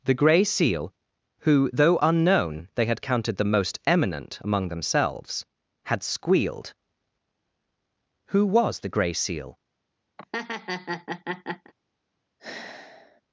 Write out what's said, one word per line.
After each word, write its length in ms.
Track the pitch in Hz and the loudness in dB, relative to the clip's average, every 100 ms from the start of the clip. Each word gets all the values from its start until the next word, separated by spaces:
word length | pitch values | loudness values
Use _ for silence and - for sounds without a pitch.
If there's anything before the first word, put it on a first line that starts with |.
The 100 | - | 0
Gray 280 | 127 147 170 | 4 6 6
Seal 500 | 208 - 147 80 76 _ _ _ _ _ | 2 2 2 2 -4 _ _ _ _ _
who, 260 | - 143 135 | 2 4 4
though 240 | 123 151 180 | 4 4 4
unknown, 640 | 160 165 165 185 85 76 87 | 2 4 4 2 0 -6 -8
they 100 | - | -2
had 160 | 113 113 | -2 -2
counted 360 | - 123 113 101 | 0 0 0 -2
the 60 | |
most 360 | 104 104 95 - - | 2 2 0 -4 0
eminent 500 | 175 110 76 64 - | 2 2 -4 -10 -8
among 240 | 104 101 92 | -2 -2 -2
themselves, 760 | 82 82 151 95 60 - - - _ _ _ | -6 -2 0 -2 -4 -10 -12 -12 _ _ _
had 180 | - 110 | -6 -4
squealed! 720 | - - 165 180 92 52 - _ _ _ _ _ _ _ _ _ _ _ _ _ _ _ _ | -4 -8 0 2 2 -6 -14 _ _ _ _ _ _ _ _ _ _ _ _ _ _ _ _
Who 160 | 196 | 2
was 360 | 202 214 175 - | 4 2 2 -2
the 80 | 98 | -4
Gray 240 | 107 87 | 0 0
Seal? 460 | 85 - 80 65 - _ _ _ _ _ - - 226 233 220 180 180 - 170 - 180 - 180 - 185 - _ _ _ _ _ _ _ - - - - - - _ _ _ | 0 -4 -6 -8 -16 _ _ _ _ _ -20 -12 -12 -10 -12 -8 -10 -6 -10 -8 -10 -8 -10 -10 -12 -14 _ _ _ _ _ _ _ -16 -14 -16 -18 -20 -20 _ _ _